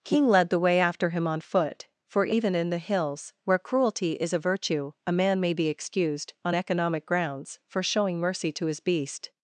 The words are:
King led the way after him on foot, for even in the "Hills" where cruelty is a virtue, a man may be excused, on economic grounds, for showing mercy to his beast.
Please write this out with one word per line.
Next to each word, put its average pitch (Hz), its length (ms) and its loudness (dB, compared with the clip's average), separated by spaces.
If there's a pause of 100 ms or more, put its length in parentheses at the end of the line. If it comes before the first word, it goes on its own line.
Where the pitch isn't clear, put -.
King 285 240 2
led 185 220 6
the 180 100 2
way 175 200 4
after 175 320 0
him 165 160 0
on 160 140 -2
foot, - 460 -2 (200)
for 202 180 0
even 214 300 0
in 170 160 0
the 170 80 -2
"Hills" 160 540 -4 (140)
where 185 120 2
cruelty 220 560 0
is 170 200 0
a 165 60 0
virtue, 156 520 -2 (140)
a 175 60 -2
man 190 280 2
may 175 140 0
be 160 140 0
excused, 151 640 -4 (100)
on 175 120 -2
economic 170 520 -2
grounds, 156 640 -4
for 190 140 -4
showing 185 360 -2
mercy 175 320 -2
to 160 160 -6
his 156 140 -4
beast. 160 500 -4 (180)